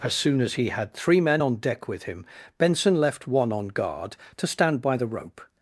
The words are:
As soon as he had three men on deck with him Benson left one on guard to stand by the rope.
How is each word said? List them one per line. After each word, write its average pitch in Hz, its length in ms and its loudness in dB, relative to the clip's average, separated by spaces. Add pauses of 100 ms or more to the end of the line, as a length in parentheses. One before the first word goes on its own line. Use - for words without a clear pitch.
As 123 120 -2
soon 139 260 2
as 117 140 0
he 120 140 0
had 104 240 -6
three 180 280 4
men 156 220 2
on 127 160 2
deck 117 320 -4
with 98 140 -8
him 90 220 -10 (320)
Benson 175 380 4
left 147 320 0
one 123 240 2
on 104 180 -4
guard 92 460 -4 (220)
to 180 100 -4
stand 156 340 0
by 131 160 2
the 120 120 -2
rope. 98 340 -10 (200)